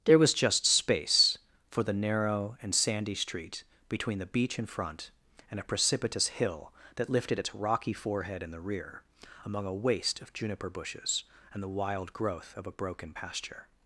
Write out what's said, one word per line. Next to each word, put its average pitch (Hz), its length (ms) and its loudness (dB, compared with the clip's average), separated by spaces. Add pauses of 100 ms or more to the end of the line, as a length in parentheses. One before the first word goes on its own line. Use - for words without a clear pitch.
There 160 120 10
was 160 160 8
just - 320 2
space - 720 4 (320)
for 117 140 0
the 104 100 0
narrow 107 680 2
and 98 120 -4
sandy 104 400 2
street - 500 -6 (240)
between 107 300 -2
the 92 80 -4
beach 123 320 0
in 113 80 -4
front 82 460 -6 (400)
and 104 80 -6
a 95 40 -8
precipitous - 640 0
hill 87 460 -2 (220)
that 120 140 -2
lifted 120 280 2
its 95 160 -4
rocky 107 400 0
forehead 98 480 -4
in 85 80 -8
the 82 100 -10
rear 85 440 -6 (400)
among 101 220 -4
a 95 80 -2
waste 107 480 0
of 127 100 -18
juniper 101 380 -4
bushes - 560 -6 (280)
and 101 80 -6
the 95 60 -6
wild 95 460 -2
growth 98 420 -4
of 98 100 -10
a 95 60 -8
broken 85 420 -8
pasture. - 580 -10 (160)